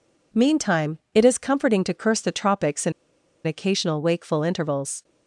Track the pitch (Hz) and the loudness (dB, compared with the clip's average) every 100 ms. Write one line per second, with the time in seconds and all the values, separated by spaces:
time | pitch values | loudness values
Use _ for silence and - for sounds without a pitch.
0 | _ _ _ 220 269 311 - 165 151 156 | _ _ _ 2 2 2 0 -2 -2 -8
1 | _ 214 240 247 - 277 277 202 180 170 | _ 4 4 4 -2 0 2 2 0 -2
2 | 220 220 - - 202 202 151 - 170 - | -2 -2 -2 -2 -2 0 -2 -2 -6 -6
3 | _ _ _ _ 160 - 190 196 175 151 | _ _ _ _ -8 -4 -2 -2 -2 -2
4 | 160 170 - 156 160 180 151 139 139 - | 0 -2 -2 -2 0 -2 -2 -4 -4 -10
5 | _ _ | _ _